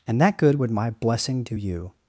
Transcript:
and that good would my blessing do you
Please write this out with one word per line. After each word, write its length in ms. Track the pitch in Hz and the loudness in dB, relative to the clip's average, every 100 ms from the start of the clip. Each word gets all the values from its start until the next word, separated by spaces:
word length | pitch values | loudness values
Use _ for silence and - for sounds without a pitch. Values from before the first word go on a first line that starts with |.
and 140 | - 117 | -2 2
that 160 | 185 208 | 2 4
good 220 | 151 143 | 2 4
would 140 | 123 | 0
my 200 | 107 117 | 0 -2
blessing 520 | 110 117 113 - 131 | -2 -2 0 -2 -4
do 140 | 117 | -4
you 420 | 107 101 85 90 _ | -6 -4 -6 -8 _